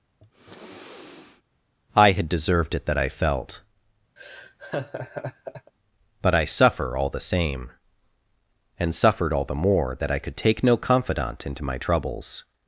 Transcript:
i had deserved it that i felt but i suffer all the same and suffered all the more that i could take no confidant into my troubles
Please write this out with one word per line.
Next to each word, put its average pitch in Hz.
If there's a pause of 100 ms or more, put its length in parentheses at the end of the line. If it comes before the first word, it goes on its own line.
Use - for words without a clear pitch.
(1900)
i 104
had 90
deserved 85
it 71
that 73
i 67
felt - (2500)
but 87
i 80
suffer 65
all 69
the 73
same 69 (1040)
and 85
suffered 90
all 71
the 69
more 76
that 71
i 69
could -
take -
no 123
confidant 76
into 69
my 65
troubles 67 (220)